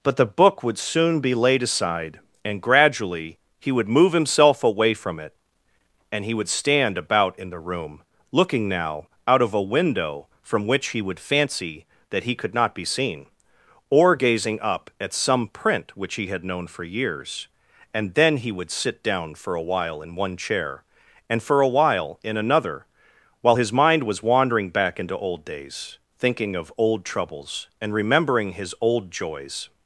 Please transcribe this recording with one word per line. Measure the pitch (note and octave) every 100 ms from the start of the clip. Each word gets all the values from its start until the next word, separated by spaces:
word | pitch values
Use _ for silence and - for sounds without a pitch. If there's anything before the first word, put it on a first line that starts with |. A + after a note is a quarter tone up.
But | C#3+ B2+
the |
book | A#2 - F#3+ -
would | A#2+ G#2+
soon | - E3 E3 E3
be | C3
laid | A#2+ B2 C3
aside, | B2 - F2+ E2+ E2 - _ _
and | G#2+ G2+
gradually | A#2 C3 D3+ - G2+ E2+ D#2+ - _ _
he | C#3+
would | B2+ G#2
move | B2+ F#3
himself | E3 D3+ - D3 C3+
away | B2 G2+ A2
from | G#2+ G2 D#2+
it, | D2+ _ _ _ _ _ _ _ _
and | G#2+
he | G2+
would | A2+ G2
stand | - C#3+ C#3+ A#2+ F2+
about | D#2+ G#2+ F#2+ -
in | F#2
the | F2
room, | E2 F2 D2+ D2+ _ _ _
looking | C3+ F3+ B2 G2+
now | F2+ D#2+ D2+ - _ -
out | B2+
of | A#2
a | G#2
window | G2 C3 F3+ F#2+ D#2 D2 - _
from | - A2
which | G#2 C#3 -
he | A#2
would | F#2+ F2+
fancy | - C#3+ D3 - F2 D2+ _ _ _
that | G2
he | A#2+
could | B2 G2+
not | A#2 A2
be | -
seen, | E2+ - C3 D2+ C#2 _ _ _ _ _ _
or | C#3 F3+
gazing | D3 B2 A2+ A2+ G#2+
up | G#2+ A2 - _
at | F#2+
some | - - B2+ A2
print | - A3 C3 - -
which | F#2+
he | - F#2+
had | F#2+
known | F#2 F2+ F2
for | -
years; | E2+ G#2 B2+ D2 B1+ - - _ _ _ _
and | A2 G#2
then | F#2 D#3+ D3
he | A2+
would | F#2 F2
sit | - B2+ -
down | A2 F#2+ D#2+
for | D2 -
a | F2
while | E2 F#2 E2 D#2
in | D#2+
one | E2+ G2 F2
chair, | - G#2 D2+ C#2 _ _ _ _ _
and | A#2
for | - C#3+
a | C3+
while | B2+ D#3 G2 D2 -
in | A2 G#2+
another, | A2 D3+ G2+ C#2 _ _ _ _ _ _
while | A#2+
his | A#2+ A2
mind | B2 D#3 D#3+
was | A2+ F#2+
wandering | A2+ B2+ C3 A2+ F#2+
back | G2+ F#2+ -
into | F2+ F#2
old | F#2+ F2
days, | D#2 D2 C#2 - - - _ _
thinking | B2+ A#2+ G#2
of | F2+ D#2+ -
old | A2 A2
troubles | - G2+ E2+ D2 C#2+ - - _
and | A2
remembering | G#2+ G#2+ D3 D3+ B2 G2+
his | F2+ F#2 -
old | A#2 A#2+ F#2
joys. | - F2 D2 C#2 - - _